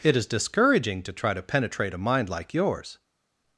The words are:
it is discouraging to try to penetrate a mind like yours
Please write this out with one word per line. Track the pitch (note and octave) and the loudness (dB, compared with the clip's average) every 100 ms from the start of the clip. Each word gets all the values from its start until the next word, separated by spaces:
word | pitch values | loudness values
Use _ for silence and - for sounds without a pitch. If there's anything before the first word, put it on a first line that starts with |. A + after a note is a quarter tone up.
it | D#3 B2+ | 4 4
is | |
discouraging | A2 A2+ - - C4 A#3+ A2 F#2+ | 0 -2 -2 2 4 4 2 -4
to | F#2 | -8
try | F#2 A2 | -2 -2
to | F#2+ | -2
penetrate | - C#3+ A2+ - G2+ | -2 -2 0 -2 -4
a | F2 | -2
mind | G#2 C3 G2 | 0 0 0
like | E2+ E2+ | -6 -4
yours | D#3 F#3+ G#2 - - _ _ _ _ _ | -2 0 -2 -8 -20 _ _ _ _ _